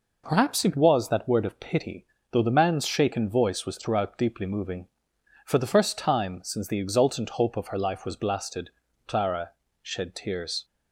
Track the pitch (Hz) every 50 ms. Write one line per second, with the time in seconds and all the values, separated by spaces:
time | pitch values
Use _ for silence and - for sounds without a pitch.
0 | _ _ _ _ _ - 156 185 262 294 - - - 202 - 139 147 170 151 127
1 | 113 - 113 107 - - 120 117 113 98 - _ - - - 160 - 98 87 90
2 | _ _ _ _ _ _ - 120 110 117 123 147 160 175 165 147 - - - -
3 | 147 123 - 123 113 98 101 127 120 101 90 - - 95 - - - 117 110 104
4 | 101 - _ - 123 117 113 - 101 92 101 104 95 92 90 90 90 _ _ _
5 | _ _ _ _ _ _ _ - _ - - 139 127 - - 208 202 - - -
6 | - 156 139 120 101 92 90 87 - - - 110 95 - 110 101 98 95 98 123
7 | 127 139 - - 110 - - - 120 117 - 107 - - - 98 98 95 95 -
8 | - 98 85 _ - 101 98 98 - - - 92 87 - _ _ _ _ _ _
9 | _ - - 107 101 95 90 85 85 - _ _ _ _ _ _ _ - - -
10 | 92 87 _ - - 110 95 90 85 82 - - - _ _ _ _ _